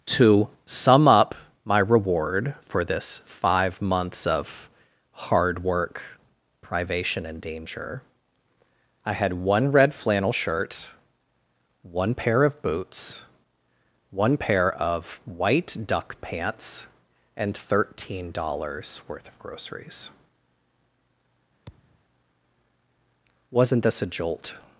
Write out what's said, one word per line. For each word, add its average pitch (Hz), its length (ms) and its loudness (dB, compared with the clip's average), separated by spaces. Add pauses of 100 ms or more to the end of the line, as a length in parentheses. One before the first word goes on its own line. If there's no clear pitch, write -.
To 104 420 6 (160)
sum 143 420 6
up 113 280 6 (280)
my 104 160 2
reward 98 760 0 (100)
for 90 180 -2
this - 420 -4
five 92 560 0
months 92 460 -2
of - 420 -4 (420)
hard 90 520 0
work, - 560 -4 (400)
privation 90 680 -4
and 80 140 -10
danger, 80 640 -10 (1040)
I 107 80 -2
had 98 200 -2
one 101 380 2
red 139 220 6
flannel 98 400 0
shirt, - 580 -6 (920)
one 92 300 -2
pair 123 300 2
of 143 180 0
boots, - 640 -4 (840)
one 107 280 2
pair 95 340 2
of 85 540 -4
white 104 600 -2
duck - 360 -4
pants - 680 -8 (500)
and 101 180 -2
thirteen 95 760 -4
dollars 78 760 -6
worth - 200 -12
of - 100 -20
groceries. - 720 -12 (3500)
Wasn't 123 320 4
this - 180 0
a 98 60 -2
jolt? 85 500 -6 (220)